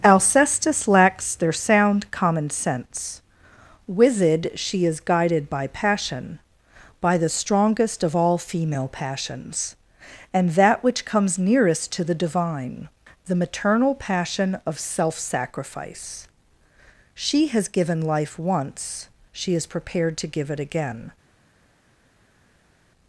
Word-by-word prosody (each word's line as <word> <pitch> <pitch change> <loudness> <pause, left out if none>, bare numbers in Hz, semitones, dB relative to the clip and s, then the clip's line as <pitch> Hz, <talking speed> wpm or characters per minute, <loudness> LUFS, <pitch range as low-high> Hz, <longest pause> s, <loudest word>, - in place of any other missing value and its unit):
Alcestis 275 +10 +6
lacks 190 -2 +5
their 165 -2 0
sound 205 +2 +3
common 165 -5 0
sense; 125 -3 -5 0.7
wizard 190 - +3
she 185 -4 -1
is 160 -2 -1
guided 170 -3 +1
by 140 -3 -4
passion, 205 +6 -3 0.6
by 180 0 +3
the 165 -2 0
strongest 215 +5 +1
of 175 -1 0
all 175 0 +3
female 155 -6 -4
passions 135 0 -6 0.6
and 185 -2 +2
that 200 +7 +5
which 250 -1 +1
comes 200 -4 +1
nearest 190 -4 +2
to 185 - -3
the 175 +1 -2
divine, 165 -6 -4 0.4
the 185 - -1
maternal 210 +9 +1
passion 190 -2 -2
of 160 -2 -5
self 160 -2 -2
sacrifice. - - -7 0.9
She 305 +2 +1
has 215 -9 0
given 175 -4 -1
life 155 0 -3
once, 170 -5 -4 0.2
she 185 - -4
is 165 -3 -2
prepared 165 -2 -4
to 180 - -5
give 150 -2 -6
it 150 -1 -6
again. 140 -5 -6
175 Hz, 115 wpm, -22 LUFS, 160-205 Hz, 0.9 s, Alcestis